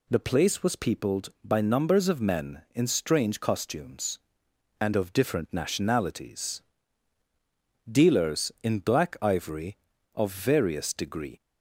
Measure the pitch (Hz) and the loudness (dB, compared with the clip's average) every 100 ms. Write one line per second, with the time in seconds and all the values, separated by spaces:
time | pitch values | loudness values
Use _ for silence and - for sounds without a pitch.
0 | _ 117 - 127 190 - 180 - - 104 | _ -2 2 4 4 2 -2 0 -2 0
1 | 104 98 - _ 101 110 107 123 160 190 | 0 -2 -4 _ 0 2 2 2 4 2
2 | 185 151 104 85 71 71 _ 117 123 - | 2 0 0 0 -4 -14 _ -4 -4 -4
3 | - 160 107 104 - 98 - 78 67 - | 0 2 2 -2 -2 -2 -4 -12 -14 -10
4 | - - _ _ _ _ _ _ 107 101 | -8 -10 _ _ _ _ _ _ 0 0
5 | 92 - 131 92 82 90 80 - 101 120 | 0 0 0 -2 -6 -6 -6 -4 0 0
6 | 87 - 60 - - - _ _ _ _ | 0 -8 -14 -10 -10 -10 _ _ _ _
7 | _ _ _ _ _ _ _ _ - 113 | _ _ _ _ _ _ _ _ -2 6
8 | 170 113 80 76 - - 113 107 101 127 | 6 6 2 -2 -6 -4 -2 0 2 2
9 | 175 - 107 92 80 78 85 - _ _ | 0 -2 0 0 -2 -8 -8 -12 _ _
10 | _ - 104 95 110 151 98 76 - - | _ -4 -4 -2 0 2 2 -2 -6 -6
11 | 78 80 71 - _ _ | -8 -6 -10 -12 _ _